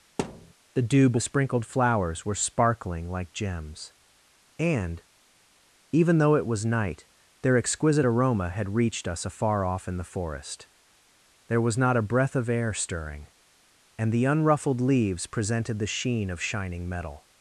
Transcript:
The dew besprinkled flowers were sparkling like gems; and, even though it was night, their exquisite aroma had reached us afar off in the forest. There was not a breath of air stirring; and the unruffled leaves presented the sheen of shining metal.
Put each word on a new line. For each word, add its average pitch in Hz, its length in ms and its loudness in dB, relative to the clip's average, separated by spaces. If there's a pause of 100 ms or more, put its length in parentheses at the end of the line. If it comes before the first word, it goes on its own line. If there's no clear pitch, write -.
(760)
The 131 80 2
dew 135 260 6
besprinkled 123 560 0
flowers 110 600 0
were 101 100 -2
sparkling 92 760 -2
like 90 220 -6
gems; 82 600 -8 (640)
and, 107 440 -2 (880)
even 165 260 4
though 151 180 6
it 123 80 0
was 110 220 -2
night, 113 400 -2 (340)
their 127 160 4
exquisite 147 500 2
aroma 117 460 2
had 98 240 -4
reached 117 320 0
us 87 180 -6
afar 104 400 -2
off 92 220 -4
in 92 100 -6
the 90 80 -6
forest. 78 640 -10 (800)
There 117 140 2
was 117 160 0
not 127 200 4
a 113 60 4
breath 123 320 0
of 120 140 0
air 117 240 0
stirring; 76 560 -8 (680)
and 113 140 0
the 117 140 2
unruffled 147 560 2
leaves 120 440 2
presented 113 540 -4
the 104 80 -2
sheen 110 440 -2
of 87 120 -8
shining 90 460 -6
metal. 82 380 -8 (140)